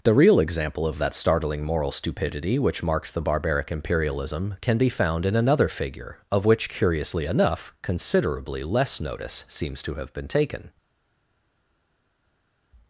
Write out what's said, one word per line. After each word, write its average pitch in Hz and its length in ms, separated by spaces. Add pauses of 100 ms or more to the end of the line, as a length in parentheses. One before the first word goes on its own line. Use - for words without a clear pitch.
The 110 120
real 160 240
example 80 480
of 76 100
that 71 160
startling 76 500
moral 76 280
stupidity 80 640
which 110 240
marked 80 320
the 85 80
barbaric 76 500
imperialism 78 880
can 113 200
be 127 100
found 85 380
in 101 80
another 117 320
figure - 500 (140)
of 101 120
which, 110 260
curiously 80 580
enough, 85 440 (120)
considerably 73 800
less 113 360
notice - 480
seems 69 360
to 76 120
have 69 160
been 71 160
taken. - 440 (2250)